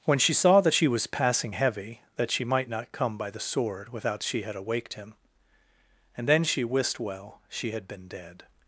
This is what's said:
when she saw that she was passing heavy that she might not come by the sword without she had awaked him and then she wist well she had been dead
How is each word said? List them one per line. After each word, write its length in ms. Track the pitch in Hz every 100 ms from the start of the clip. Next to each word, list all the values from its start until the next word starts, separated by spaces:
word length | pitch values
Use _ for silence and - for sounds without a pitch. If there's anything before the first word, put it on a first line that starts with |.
when 160 | - 139
she 140 | -
saw 280 | 147 180 196
that 120 | 175
she 140 | - 147
was 200 | 117 -
passing 460 | - 127 123 117
heavy 520 | 98 135 104 104 117 _ -
that 140 | 120
she 140 | -
might 240 | 120 131 127
not 240 | 110 104
come 240 | - 123 107
by 140 | 104
the 100 | 101
sword 520 | - 139 113 95 101
without 300 | 117 117 104
she 200 | - 117
had 120 | 101
awaked 400 | 101 101 117 -
him 200 | - 107 - _ _ _ _ _ _ _ _ _ -
and 120 | 120
then 160 | 156
she 200 | 160 -
wist 360 | 117 135 131 -
well 400 | 107 95 101 - _
she 240 | - 113
had 160 | 110 95
been 180 | 98 92
dead 380 | 95 85 90 - _